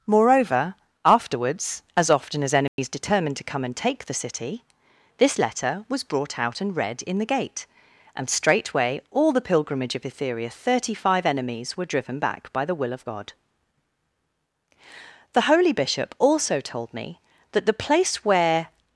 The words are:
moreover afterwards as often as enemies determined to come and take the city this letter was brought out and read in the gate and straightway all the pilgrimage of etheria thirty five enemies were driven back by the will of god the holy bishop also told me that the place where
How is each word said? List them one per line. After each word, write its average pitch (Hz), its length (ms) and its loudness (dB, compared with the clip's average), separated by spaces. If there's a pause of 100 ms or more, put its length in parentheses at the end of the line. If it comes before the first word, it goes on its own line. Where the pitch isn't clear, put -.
moreover 214 680 4 (280)
afterwards 156 760 2 (160)
as 170 140 4
often 147 320 2
as 135 100 0
enemies 139 340 0
determined 156 480 -2
to - 80 -10
come 135 200 -6
and 123 120 -6
take 254 300 -4
the - 80 -8
city 131 500 -8 (540)
this 277 200 4
letter 139 500 -2
was 269 160 -4
brought 143 340 -4
out 120 220 -4
and 190 160 -4
read 120 280 -4
in 185 160 -4
the 220 60 -2
gate 262 400 -4 (500)
and 131 140 -6
straightway 143 720 0 (120)
all 302 200 4
the 247 100 0
pilgrimage 147 540 -2
of 127 100 -8
etheria 120 440 -6
thirty 247 460 -2
five 185 300 0
enemies 123 520 -2
were 180 80 -4
driven 139 340 -4
back - 320 -4
by 135 140 -2
the 175 100 -4
will 123 180 -4
of - 120 -12
god 107 300 -10 (2000)
the 240 80 4
holy 311 320 4
bishop 135 460 -2
also 226 420 2
told 117 320 -8
me 120 260 -10 (320)
that 202 140 0
the 214 160 0
place - 420 0
where 165 460 2 (260)